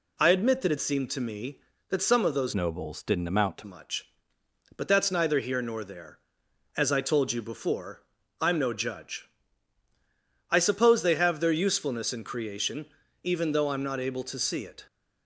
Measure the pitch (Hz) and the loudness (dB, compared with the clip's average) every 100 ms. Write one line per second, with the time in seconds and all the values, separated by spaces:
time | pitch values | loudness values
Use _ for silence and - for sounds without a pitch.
0 | _ _ 156 190 233 262 175 147 - 139 | _ _ 4 6 4 2 2 0 0 -2
1 | 131 139 117 104 123 - _ _ _ 185 | -2 -4 -4 -4 -8 -10 _ _ _ -2
2 | - 240 185 135 127 101 87 82 78 78 | 2 2 2 0 0 0 0 -2 -8 -8
3 | - 92 87 101 98 - 104 87 76 - | -2 0 2 2 2 -2 -14 -16 -10 -10
4 | - _ _ _ _ _ _ - 147 196 | -10 _ _ _ _ _ _ -8 2 2
5 | 196 180 165 147 120 127 120 113 98 90 | 4 0 2 2 0 -4 -4 -6 -8 -12
6 | 80 - _ _ _ _ _ - 139 139 | -14 -20 _ _ _ _ _ -2 0 0
7 | 135 151 127 120 110 107 180 113 92 101 | 2 2 2 -4 -6 -6 -4 -4 -6 -14
8 | _ _ _ _ 165 170 127 107 113 92 | _ _ _ _ -2 0 -2 -2 -6 -6
9 | 80 - - _ _ _ _ _ _ _ | -12 -14 -14 _ _ _ _ _ _ _
10 | _ _ _ _ _ 175 175 202 233 233 | _ _ _ _ _ 2 2 4 6 6
11 | 180 151 175 156 165 160 190 - 147 117 | 4 2 2 2 0 2 0 0 -2 -4
12 | 110 117 107 123 110 101 - 123 151 _ | -4 -6 -6 -6 -6 -4 -4 -4 -10 _
13 | _ _ 180 170 165 147 147 139 139 135 | _ _ -4 0 0 0 0 -2 -2 -2
14 | 131 131 123 131 - 160 92 - - _ | -4 -4 -6 -6 -4 -4 -8 -14 -20 _
15 | _ _ | _ _